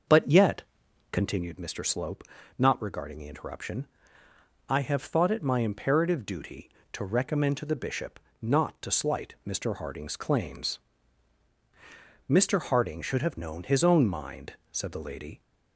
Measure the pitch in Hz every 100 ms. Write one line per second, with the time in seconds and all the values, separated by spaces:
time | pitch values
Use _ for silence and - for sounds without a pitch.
0 | _ 156 156 160 185 - - _ _ _
1 | _ - 95 98 87 80 85 - - 90
2 | 82 - - - - - 135 131 104 82
3 | 73 73 76 76 71 71 - 104 147 _
4 | _ - - _ _ _ - 135 135 143
5 | - 165 180 214 143 123 110 101 - 147
6 | 170 160 101 87 78 69 - _ _ -
7 | 95 113 135 147 143 143 147 156 78 -
8 | - - _ _ 113 143 156 - - -
9 | 147 120 - - - 98 117 101 76 69
10 | 76 - - 139 82 67 - - _ _
11 | _ _ _ _ _ _ _ _ - -
12 | - _ - 156 - 180 - 123 101 82
13 | - 131 156 - 82 80 - 135 175 170
14 | 110 82 67 67 73 - _ - 87 82
15 | 76 71 76 - _ _ _